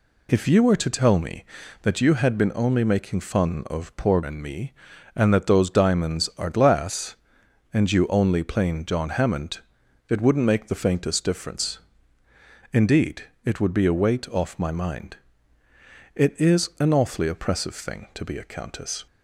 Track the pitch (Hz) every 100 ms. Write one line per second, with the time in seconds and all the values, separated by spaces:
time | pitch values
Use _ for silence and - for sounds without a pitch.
0 | _ _ - 117 - 185 240 214 131 -
1 | 127 95 - - - - - - 107 -
2 | 131 139 135 110 107 - 120 127 113 98
3 | - 95 - 101 85 85 - 80 82 -
4 | 107 92 73 76 73 69 135 _ - -
5 | - - 107 98 98 98 92 - 95 90
6 | 82 80 - - 87 110 135 85 82 -
7 | - - _ _ _ _ _ 110 101 98
8 | 90 101 98 87 82 113 90 80 80 85
9 | 80 - 131 76 78 - _ _ _ _
10 | _ 107 120 143 117 107 - 98 98 90
11 | 80 - - 90 - - - - _ _
12 | _ _ _ _ - - _ 120 107 147
13 | 87 - - _ - 110 101 101 92 85
14 | 104 123 - 92 82 - 82 82 90 67
15 | - - _ _ _ _ _ _ - -
16 | - - 143 - 160 175 - _ 151 151
17 | 123 - 82 80 - 92 - - - -
18 | - - - 71 - - - - - -
19 | - _